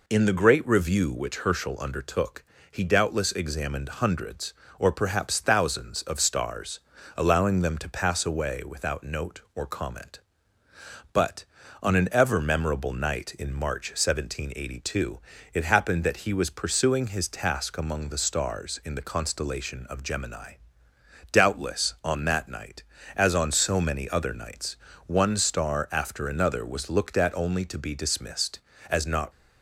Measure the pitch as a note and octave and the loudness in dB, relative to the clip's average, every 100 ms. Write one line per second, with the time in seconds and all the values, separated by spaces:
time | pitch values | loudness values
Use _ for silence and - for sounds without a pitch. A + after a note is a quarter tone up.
0 | _ G#2+ G#2 F#2 G#2+ D3+ - G#2+ E2 G2 | _ 4 4 8 8 8 6 4 6 2
1 | D#2+ A#1+ C2+ - G2 F2 - C2 C#2+ C#2 | 2 0 -6 -2 0 0 -2 -6 -6 -6
2 | - - - - _ - - - F2+ G2 | -2 -2 -2 -6 _ -20 -14 -4 4 4
3 | G#2 A2 G2 F#2+ D#2+ D2+ C#2+ C#2 C#2 - | 4 2 0 -2 -4 -4 -4 -4 -6 0
4 | A#2 E2 G#1+ - - _ - - F#2+ - | 0 0 -4 -10 -12 _ -20 2 2 2
5 | G2+ G2 - - - G#2+ D#2+ - A#1+ - | 0 0 -2 -2 2 4 2 -2 -8 -10
6 | - D2+ - C2+ A#1+ A1+ - - _ - | -6 -2 0 0 -4 -6 -12 -14 _ -20
7 | - - E2+ E2+ G2+ F#2+ F2 D#2+ - - | -12 0 4 6 6 4 2 -2 -6 -2
8 | F#2 F2 E2+ D#2+ D2+ B1+ - - D2 C#2+ | 0 0 -2 -2 -2 -4 -10 -8 -6 -6
9 | C#2+ D#2 D2 - _ - C#2+ - C#2 A#1+ | -6 -6 -6 -10 _ -10 -8 -6 -6 -8
10 | - - _ _ _ _ _ - - - | -14 -20 _ _ _ _ _ -20 -18 -18
11 | - G2+ E2+ - - _ - - G2+ F#2+ | 0 2 2 -2 -20 _ -20 -4 2 4
12 | F2+ B2 C3 G2+ D2+ D#2 D#2+ C#2+ C2 B1+ | 4 4 4 4 2 2 2 0 -2 -2
13 | D2 C#2+ - - C#2+ C#2 D2 B1+ - - | -2 -2 -8 -8 -6 -2 -2 -4 -6 -2
14 | - D2 B1 - C#2+ - C2+ B1 - G2+ | 0 0 -2 -8 -8 -8 -8 -8 -4 -2
15 | C2+ A1 - - - F2 D#2+ G#2 - E2+ | -2 -4 -16 -20 -4 -2 2 2 4 0
16 | D#2+ - - F#2+ F#2 - - - C3 C3 | 0 -2 -2 0 0 -2 -2 2 2 2
17 | B2 G2 F2 - F#2 C#2+ - - D#2 D#2 | -2 -4 -4 -2 -2 -2 -4 -4 -4 -4
18 | D2+ D2 - E2 C2 G#1+ - - D#2 C#2+ | -4 -2 0 0 -2 -4 -8 -10 -8 -8
19 | - E2+ D#2 - D2 C2+ - C2+ B1+ C2+ | -4 -4 -2 -4 -4 -4 -6 -10 -12 -10
20 | C#2 C#2+ B1 A#1 - - - _ _ _ | -6 -6 -6 -12 -16 -20 -20 _ _ _
21 | _ - - G#2+ G2 G2 C2 - - - | _ -20 4 6 6 4 -6 -2 -4 -2
22 | E2 D2+ D#2 D#2 D2 A1+ G#1 - - - | -2 0 0 -2 -4 -12 -14 -18 -20 -20
23 | - - G2 F2 D#2 - - F#2+ D#2+ C#2+ | -10 2 4 4 2 2 2 2 2 0
24 | C2 F2 C2+ A1+ A1 - - - - - | -2 -2 -2 -6 -12 -10 -10 -10 -20 -20
25 | - F2 G2 G#2 - - D#2 D2 - D#2 | -2 2 4 2 0 0 0 0 -2 -4
26 | C#2+ - C#2+ D2 F2+ A#1+ A#1 C2+ - E2+ | -4 -6 -4 2 2 0 -6 -8 0 0
27 | - G2 F2 F2 F2 F#2 F#2 - D#2 D2 | 2 0 0 0 -2 -2 -4 -6 -6 -4
28 | D#2 - - - - - _ - - E2 | -4 -4 -6 -4 -4 -6 _ -20 -2 -2
29 | D#2+ D#2 D2+ _ _ _ | 0 -2 -2 _ _ _